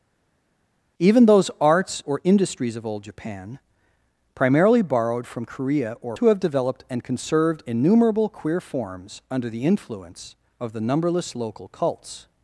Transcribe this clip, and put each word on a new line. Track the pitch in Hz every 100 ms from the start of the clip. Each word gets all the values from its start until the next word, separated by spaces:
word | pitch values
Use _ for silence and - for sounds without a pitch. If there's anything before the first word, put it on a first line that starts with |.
| _ _ _ _ _ _ _ _ _ _
Even | 175 240 226
those | 208 175 -
arts | 151 170 190 - -
or | 139
industries | 175 196 175 - 120
of | 113 110
Old | 104
Japan, | 101 - 113 98 95 135 _ _ _ _ _ _ _
primarily | - 131 143 196 240
borrowed | 175 127 117 120 123
from | 123
Korea | 117 - 135 147 110 120
or | 120
to | 110 233
have | 202
developed | 180 135 127 127 -
and | 123
conserved | - 123 - 156 160 160 -
innumerable | 117 147 226 233 214 214
queer | - 156 175
forms | - 135 98 92 98 - _
under | 131 117
the | 110
influence | 139 202 - 104 85 95 - _ _ _
of | 120
the | 110
numberless | 110 147 170 175 -
local | 123 113 - 92
cults. | - 165 - - - _ _